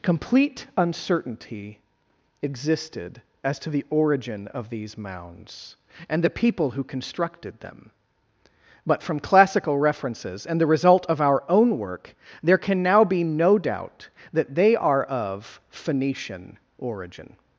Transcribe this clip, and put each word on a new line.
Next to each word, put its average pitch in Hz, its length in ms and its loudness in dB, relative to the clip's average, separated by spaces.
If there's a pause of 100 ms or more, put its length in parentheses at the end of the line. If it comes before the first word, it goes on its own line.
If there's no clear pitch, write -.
Complete 262 640 0 (100)
uncertainty 127 1000 -4 (640)
existed 135 800 -6 (220)
as 143 160 -4
to - 100 -10
the 147 200 -2
origin 127 580 -2
of 113 220 -10
these 107 280 -10
mounds, 92 800 -14 (340)
and 160 140 0
the 170 60 2
people 190 420 0
who 135 120 -6
constructed 131 760 -8
them, - 320 -18 (920)
but, 151 180 2
from 151 160 -4
classical 185 580 4
references 131 680 -2
and 165 180 -2
the 165 40 4
result 170 420 6
of 156 120 0
our 143 300 2
own 214 280 4
work, 92 380 -10 (260)
there 180 160 4
can 185 240 0
now 190 220 4
be 175 220 2
no 165 320 4
doubt 95 500 -6 (240)
that 147 240 -2
they 208 200 6
are 139 280 2
of 110 560 -6 (100)
Phoenician 123 880 -6 (200)
origin. 95 560 -10 (240)